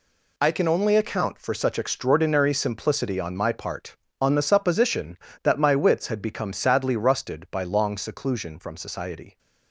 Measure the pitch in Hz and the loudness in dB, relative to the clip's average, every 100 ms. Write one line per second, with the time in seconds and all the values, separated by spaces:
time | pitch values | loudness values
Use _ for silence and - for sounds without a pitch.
0 | _ _ _ _ 151 165 165 170 208 214 | _ _ _ _ 0 2 2 2 4 2
1 | 214 196 120 - - 107 127 - 107 - | 2 -2 -2 -4 -6 0 0 -2 -6 -4
2 | 123 151 156 147 143 143 127 110 - 143 | 2 2 4 2 2 0 -4 -2 -2 0
3 | 107 92 87 92 110 117 - 73 - - | -2 -2 -2 -2 -2 -2 -6 -8 -12 -20
4 | _ _ 135 147 - 202 185 170 240 107 | _ _ 2 2 4 2 4 2 0 0
5 | 78 85 - - 147 147 147 139 180 127 | -6 -12 -18 -2 0 2 4 4 4 2
6 | - 110 107 - 104 92 131 131 131 113 | -2 -4 -4 -4 -6 -2 2 2 2 2
7 | 120 135 - 78 - 98 90 104 104 101 | 2 0 -4 -10 -6 -6 0 0 0 -2
8 | - - 139 123 82 80 90 80 - - | -8 -6 -4 -2 -6 -10 -12 -10 -10 -6
9 | 90 80 78 _ _ _ _ | -6 -8 -12 _ _ _ _